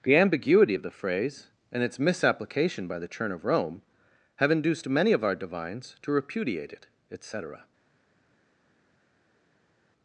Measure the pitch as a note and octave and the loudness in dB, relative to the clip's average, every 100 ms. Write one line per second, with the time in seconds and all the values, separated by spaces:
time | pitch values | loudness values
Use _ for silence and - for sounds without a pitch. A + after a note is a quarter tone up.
0 | B2+ D3 G3 D#3 B2+ F#3+ E3 F2+ F2 - | 6 6 6 2 4 6 6 2 -4 -8
1 | G2 F2+ B2+ - - _ _ B2 A#2+ - | -2 -2 -2 -6 -20 _ _ -4 -4 0
2 | D3+ F3 C#3 - G#2 C#3 F3 - F2+ F2 | 0 2 0 0 -4 -2 -2 -2 -8 -8
3 | F2 - A2 F2 F#2+ D3+ E2+ F2+ _ _ | -8 -6 -6 -4 0 0 -2 -8 _ _
4 | _ _ _ - C#3+ D#3+ D3+ E3 C3 C#3 | _ _ _ 0 2 2 2 -2 0 2
5 | G#3+ D#3+ G#2+ F#2+ F#2 F2 E2 A2 - - | 4 2 2 -2 -6 -8 -8 -10 -14 -12
6 | - C#3+ C3+ A3+ E3+ E2+ C#2+ - - _ | -2 -2 -2 -6 -4 -4 -8 -16 -20 _
7 | _ G2 - A2 D#2+ C#2+ - _ _ _ | _ -16 -10 -10 -10 -14 -20 _ _ _
8 | _ _ _ _ _ _ _ _ _ _ | _ _ _ _ _ _ _ _ _ _
9 | _ _ _ _ _ _ _ _ _ _ | _ _ _ _ _ _ _ _ _ _